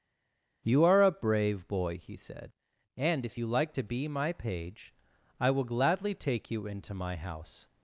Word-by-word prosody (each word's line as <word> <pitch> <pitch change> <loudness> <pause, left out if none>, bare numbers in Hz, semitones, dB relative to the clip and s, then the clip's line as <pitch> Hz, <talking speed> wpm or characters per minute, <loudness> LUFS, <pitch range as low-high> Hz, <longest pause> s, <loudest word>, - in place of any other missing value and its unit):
'You 135 +8 +6
are 190 +3 +8
a 195 -1 +7
brave 105 - 0
boy,' 90 -3 -2
he 85 - -14
said, - - -12 0.4
'and 145 -2 +1
if 120 +1 -11
you 120 -1 -3
like 150 +7 +1
to 135 - -2
be 125 +6 -4
my 145 +4 -1
page, 90 - -8 0.5
I 125 +2 +4
will 135 0 +1
gladly 170 +12 +1
take 130 - -3
you 110 -2 -4
into 100 0 -8
my 90 -1 -5
house.' 80 -5 -10
120 Hz, 175 wpm, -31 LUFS, 100-145 Hz, 0.5 s, are